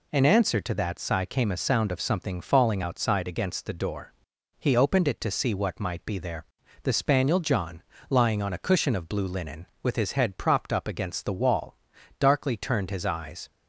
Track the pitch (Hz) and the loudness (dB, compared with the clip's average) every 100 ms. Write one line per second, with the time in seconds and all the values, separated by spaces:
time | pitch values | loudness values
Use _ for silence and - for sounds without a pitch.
0 | _ 143 135 214 226 107 - 101 87 87 | _ 2 4 4 4 0 -2 -2 -2 -4
1 | - 101 92 135 113 90 - 120 107 90 | -2 -2 0 -2 0 -2 0 0 0 -2
2 | - 104 - 90 - 139 120 101 87 - | -2 -2 -2 -6 2 4 4 0 -4 -4
3 | - 101 90 82 95 - - 85 92 76 | -2 0 -2 -4 -4 -4 -8 -4 -4 -4
4 | - _ _ _ _ _ 151 123 143 190 | -12 _ _ _ _ _ 2 4 4 4
5 | 151 113 107 - 127 98 95 - 98 87 | 2 -2 -4 -2 -2 0 -2 -2 -6 -4
6 | - 98 87 82 - _ _ - 139 - | -4 -6 -6 -8 -12 _ _ -8 -4 -2
7 | - 131 131 180 160 120 85 82 _ - | 2 2 4 2 2 0 0 -10 _ -20
8 | - 131 117 104 101 92 - 185 - 101 | 0 2 4 2 -2 -4 0 2 2 -2
9 | 82 104 95 92 80 78 87 _ 127 117 | -2 -2 -2 -2 -6 -10 -14 _ -4 -2
10 | 101 - 117 - - 139 - 104 - 92 | -2 0 -2 0 0 0 0 -4 -2 -4
11 | 92 - - 95 127 92 - _ _ _ | -6 -4 -4 0 2 0 -4 _ _ _
12 | - _ 135 147 139 113 - 113 95 98 | -20 _ 2 2 0 -4 -2 -2 0 -2
13 | 95 82 76 - - _ | -2 -4 -8 -14 -18 _